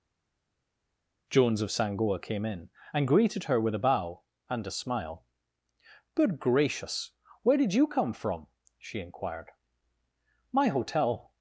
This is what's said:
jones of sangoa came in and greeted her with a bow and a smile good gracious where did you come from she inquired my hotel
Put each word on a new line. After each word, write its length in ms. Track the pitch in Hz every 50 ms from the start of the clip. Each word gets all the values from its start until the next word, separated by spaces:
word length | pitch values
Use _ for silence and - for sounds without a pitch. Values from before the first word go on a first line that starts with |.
| _ _ _ _ _ _ _ _ _ _ _ _ _ _ _ _ _ _ _ _ _ _ _ _ _ _
jones 300 | - 135 127 117 110 104
of 80 | 107
sangoa 540 | 101 - - 113 104 101 98 110 107 98 87
came 240 | - - 110 101 107
in 240 | 110 101 85 - - _ - - - -
and 140 | 147 143
greeted 380 | 123 139 196 233 208 - 196 -
her 140 | - 135 117
with 140 | 110 110 107
a 60 |
bow 440 | 104 113 127 135 107 90 85 87 - _ _ _ _ _ _
and 180 | 127 117 98
a 120 | 95 - -
smile 440 | - 127 123 113 85 78 80 - _ _ _ _ _ _ _ _ _ _ _ _ _ - - - _ _ _
good 220 | - 311 233 165
gracious 760 | 131 - 127 120 139 151 127 - - - - - - - - _ _ _ _ - _ _
where 120 | 226 285
did 180 | 269 285 196 170
you 140 | 240 302
come 240 | 294 - 262 190 127
from 360 | 107 - - 110 90 80 76 _ _ _ _ _ _
she 220 | _ - - - 110
inquired 520 | 87 - - - 101 87 82 82 80 - - _ _ _ _ _ _ _ _ _ _ _ _ _ _ _ _ _ _ _
my 140 | - 269 285
hotel 640 | 226 135 131 - - - 160 139 117 117 - - - _ _